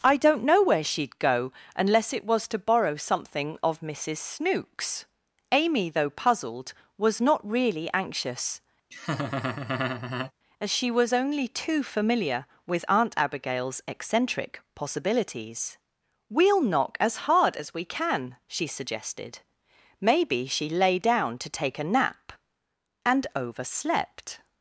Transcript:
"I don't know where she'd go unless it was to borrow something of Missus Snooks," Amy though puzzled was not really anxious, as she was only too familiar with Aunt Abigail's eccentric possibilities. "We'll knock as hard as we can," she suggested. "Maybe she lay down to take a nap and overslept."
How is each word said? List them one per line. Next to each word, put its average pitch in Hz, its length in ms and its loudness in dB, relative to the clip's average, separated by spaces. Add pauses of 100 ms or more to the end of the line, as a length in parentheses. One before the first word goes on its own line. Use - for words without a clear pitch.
"I 277 140 6
don't 302 260 4
know 339 200 6
where 202 200 4
she'd - 360 -4
go 127 320 2 (240)
unless 208 360 2
it 262 140 -6
was 220 220 0
to 226 100 -4
borrow 202 380 2
something 151 640 -4
of 160 220 0
Missus 156 360 -6
Snooks," - 840 -4 (460)
Amy 269 400 2
though 147 180 2
puzzled 131 640 -2 (240)
was 214 240 0
not 240 300 2
really 214 420 0
anxious, - 680 -4 (2000)
as 202 120 -4
she 247 180 0
was 240 220 2
only 269 340 0
too 311 380 -2
familiar 208 600 0 (200)
with 170 220 -2
Aunt 214 280 4
Abigail's 131 680 -2
eccentric - 760 -2 (140)
possibilities. 143 1040 -4 (500)
"We'll 370 340 4
knock 165 380 2
as - 300 0
hard 320 260 4
as - 200 -10
we 170 80 -6
can," 170 540 -4 (100)
she - 180 -4
suggested. 113 720 -8 (600)
"Maybe 208 480 2
she 151 200 -4
lay 185 300 2
down 165 400 0
to 151 120 -12
take - 280 -4
a 151 60 -4
nap - 480 -2 (760)
and 254 180 2 (120)
overslept." - 1040 -4 (200)